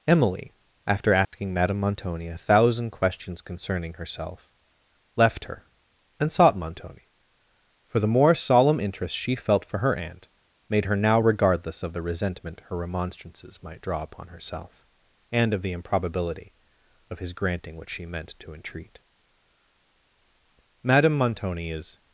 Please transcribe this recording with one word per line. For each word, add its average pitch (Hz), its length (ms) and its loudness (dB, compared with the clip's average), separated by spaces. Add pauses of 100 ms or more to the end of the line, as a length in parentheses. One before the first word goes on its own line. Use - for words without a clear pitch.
Emily, 123 440 4 (360)
after 101 260 2
asking 95 400 0
Madame 92 260 2
Montoni 92 480 -4
a 85 100 -8
thousand 117 520 4
questions - 520 -4
concerning 87 520 -6
herself, 85 600 -12 (600)
left 113 300 4
her, - 200 -12 (540)
and 156 120 0
sought 156 260 6
Montoni; - 500 -10 (760)
for - 140 -2
the 104 80 2
more 135 260 6
solemn 135 460 4
interest - 360 -4
she - 200 -4
felt 104 280 2
for - 140 -8
her 110 180 0
aunt, 85 320 -12 (400)
made 104 180 2
her 101 100 0
now 107 240 4
regardless 98 680 2
of 82 80 -6
the 85 100 -6
resentment 87 680 -6
her 90 80 -6
remonstrances 87 840 -8
might 80 200 -14
draw 85 200 -4
upon 85 260 -14
herself, 82 600 -14 (460)
and 117 200 2
of 92 80 -4
the 92 120 -4
improbability 87 800 -4 (560)
of - 100 -12
his 90 140 -8
granting 87 420 -4
what 80 140 -16
she 87 160 -12
meant 85 340 -10
to 78 140 -16
entreat. - 480 -16 (1800)
"Madame 143 360 4
Montoni 92 540 -2
is - 280 -8 (140)